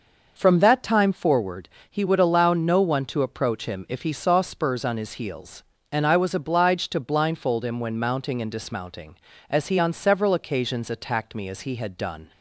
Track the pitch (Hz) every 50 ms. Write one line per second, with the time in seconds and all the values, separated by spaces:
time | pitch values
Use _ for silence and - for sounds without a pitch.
0 | _ _ _ _ _ _ _ - - 185 180 170 185 214 254 247 - - 220 214
1 | 202 196 185 - - 170 143 123 104 95 87 95 92 _ _ - - _ _ 208
2 | 202 180 190 185 180 170 170 170 175 175 175 170 160 165 175 190 196 170 151 139
3 | 135 - - 151 135 123 _ - 139 123 113 - - 120 101 92 92 - 123 -
4 | - 165 147 - - 185 175 185 180 - - _ 160 139 127 117 - 123 117 113
5 | 107 107 - - 117 101 82 76 78 - - - _ _ _ _ _ _ - 151
6 | 151 151 165 180 185 175 - 180 139 156 170 170 175 180 185 175 - - - 165
7 | 120 - 147 151 156 160 165 - - 135 117 117 113 120 120 120 117 113 113 113
8 | 117 120 127 131 - - 127 120 113 110 107 113 - - 110 98 90 90 - 90
9 | 80 78 78 _ _ - - - _ _ 135 151 - - 190 180 170 170 165 -
10 | - 202 202 185 208 202 185 160 - - 147 131 127 - 127 120 117 - 117 -
11 | - - 123 113 110 _ - 110 98 92 98 - - 135 127 113 117 101 90 -
12 | 104 90 80 78 80 - _ _